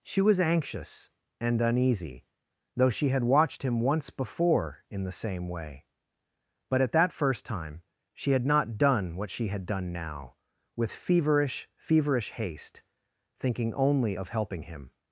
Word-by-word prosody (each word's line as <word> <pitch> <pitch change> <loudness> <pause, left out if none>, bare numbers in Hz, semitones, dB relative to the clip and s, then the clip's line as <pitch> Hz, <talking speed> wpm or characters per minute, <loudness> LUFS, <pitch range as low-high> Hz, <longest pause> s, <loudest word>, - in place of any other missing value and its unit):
She 195 - 0
was 205 -1 +5
anxious 165 -4 -1 0.3
and 120 0 +1
uneasy, 115 - +1 0.5
though 130 +1 +5
she 140 +3 +1
had 130 -1 +1
watched 140 +5 +3
him 120 -3 0
once 140 +4 +1
before 165 +5 0
in 100 -2 -5
the 95 - -4
same 90 -2 -4
way. 80 -5 -9 0.8
But 130 0 +3
at 130 -3 +2
that 170 +3 +5
first 135 -6 0
time 80 -7 -7 0.3
she 140 - -1
had 130 -1 +2
not 145 -7 +2
done 105 -12 +3
what 105 +1 -5
she 115 +3 -2
had 100 -2 -5
done 95 -3 -3
now, 75 -6 -8 0.4
with 115 -2 -1
feverish 150 -6 +1
feverish 145 -7 +1
haste, 95 -10 -7 0.5
thinking 120 -3 -2
only 135 -7 +2
of 95 0 -6
helping 100 -7 -4
him. 75 -6 -13
120 Hz, 155 wpm, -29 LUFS, 95-140 Hz, 0.8 s, was